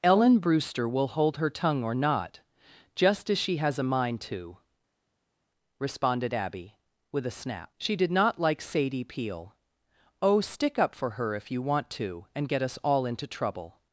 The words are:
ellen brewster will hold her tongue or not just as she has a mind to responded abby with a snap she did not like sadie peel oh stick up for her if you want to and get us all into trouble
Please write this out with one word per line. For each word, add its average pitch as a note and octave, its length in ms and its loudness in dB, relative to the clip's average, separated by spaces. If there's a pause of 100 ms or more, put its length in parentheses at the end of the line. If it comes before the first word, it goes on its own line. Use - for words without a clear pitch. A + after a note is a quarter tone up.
ellen G#3+ 360 8
brewster D#3+ 500 2
will C3 200 0
hold D#3 280 2
her D3+ 140 0
tongue D3 320 0
or A2+ 100 -2
not B2+ 460 -2 (560)
just G3 340 2
as G3+ 80 2
she F3+ 200 -2
has D3 200 0
a C#3 60 -2
mind B2+ 380 0
to F2+ 360 -10 (1200)
responded B2 520 0
abby F#2+ 460 -6 (320)
with C3 160 -4
a A#2+ 40 -2
snap G2+ 460 -10
she G#3+ 200 -4
did F3 160 0
not G3 280 2
like D#3 220 0
sadie C3+ 440 -2
peel G2 500 -8 (680)
oh G3+ 200 4
stick - 380 -2
up F#3 160 2
for B2 160 -4
her A2 240 -2
if - 160 -8
you B2+ 120 -2
want C#3+ 280 -2
to F2+ 440 -6
and D3 140 -4
get C3+ 120 -2
us C3 240 -4
all C#3 220 2
into A#2+ 200 -6
trouble F#2 520 -8 (140)